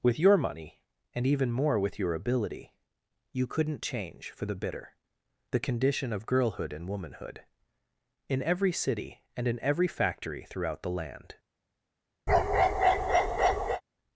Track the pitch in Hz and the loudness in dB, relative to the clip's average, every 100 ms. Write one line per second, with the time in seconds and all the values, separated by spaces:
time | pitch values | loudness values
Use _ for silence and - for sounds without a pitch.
0 | 123 117 180 196 101 73 78 _ _ _ | 2 4 6 6 4 -4 -12 _ _ _
1 | _ 127 127 139 127 120 147 113 98 - | _ -2 2 2 2 2 2 2 0 0
2 | 90 82 110 123 101 - - _ _ _ | 0 0 0 0 0 -6 -12 _ _ _
3 | _ _ _ 127 123 - 151 147 - 120 | _ _ _ -2 -2 0 -2 -2 -6 -6
4 | 87 - - - 104 92 98 73 - _ | -8 -12 -16 -6 -6 -2 -4 -6 -12 _
5 | _ _ _ _ _ 120 - 120 135 139 | _ _ _ _ _ -2 0 2 2 0
6 | 127 104 107 127 120 90 80 76 87 98 | -4 -4 0 2 2 0 -6 -4 -6 -6
7 | 80 - - - - _ _ _ _ _ | -8 -10 -12 -12 -20 _ _ _ _ _
8 | _ _ _ 135 151 180 190 - - 113 | _ _ _ -2 0 0 0 0 -2 -2
9 | 67 - _ - 120 117 139 151 180 - | -6 -14 _ -4 -2 0 -2 0 0 2
10 | 98 - 82 71 - 95 85 76 92 90 | -2 -2 -8 -8 -8 -4 -4 -2 -4 -4
11 | 78 - - - _ _ _ _ _ _ | -6 -12 -16 -20 _ _ _ _ _ _
12 | _ _ - 698 - - - - - - | _ _ 2 2 4 2 2 4 2 2
13 | - - 762 - - - - - _ _ | 2 2 2 2 2 2 -2 -6 _ _
14 | _ | _